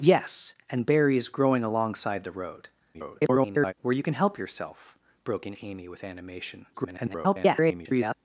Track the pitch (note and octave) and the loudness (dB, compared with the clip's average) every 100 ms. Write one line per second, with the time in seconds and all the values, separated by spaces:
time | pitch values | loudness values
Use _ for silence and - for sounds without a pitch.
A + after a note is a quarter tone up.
0 | C#3+ E3+ - - - - _ B2+ A#2 D3+ | 8 6 2 -6 -6 -10 _ -2 2 4
1 | C#3+ C3 A2+ - C3+ B2+ A2+ A2+ A2 G2+ | 4 2 0 2 4 4 2 0 0 -2
2 | A2+ G2+ F#2+ F#2 F2 D#2 - _ _ D#2+ | -4 -4 -6 -8 -8 -10 -20 _ _ -14
3 | D2 - D3+ C3 A#2 G2+ F#2+ F#2 B2 C3 | -14 -2 2 4 4 2 0 0 -2 0
4 | E3 B2+ G3+ G3+ F#2+ - E2 - - _ | 0 0 0 0 -8 -8 -10 -12 -20 _
5 | _ _ - G2 G2 G2+ G#2 F#2+ F2+ F2 | _ _ -6 -6 -6 -12 -12 -12 -12 -12
6 | G2 F2+ F#2 F2+ - - - - C3+ F2+ | -12 -12 -14 -12 -12 -14 -20 -10 -8 -6
7 | A#2 F#2+ F#3+ G3 F#3+ - D#3+ F2 E2 B2+ | -6 0 0 2 2 4 2 0 -2 0
8 | A#2 - | 0 -4